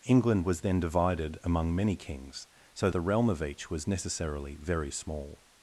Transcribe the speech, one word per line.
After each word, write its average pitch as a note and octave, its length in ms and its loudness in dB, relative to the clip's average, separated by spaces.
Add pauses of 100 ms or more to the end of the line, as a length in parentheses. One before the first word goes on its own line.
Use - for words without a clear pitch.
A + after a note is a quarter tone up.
England A#2 400 6
was F2+ 160 0
then F#2 180 2
divided E2+ 640 2
among E2 320 2
many G2 200 0
kings, C2+ 520 -12 (260)
so G2+ 180 0
the F2 100 0
realm G#2+ 280 2
of D#2+ 120 0
each C#2+ 300 -6
was D#2+ 160 -4
necessarily D2+ 680 -4
very D2+ 360 -2
small. D2 520 -8 (200)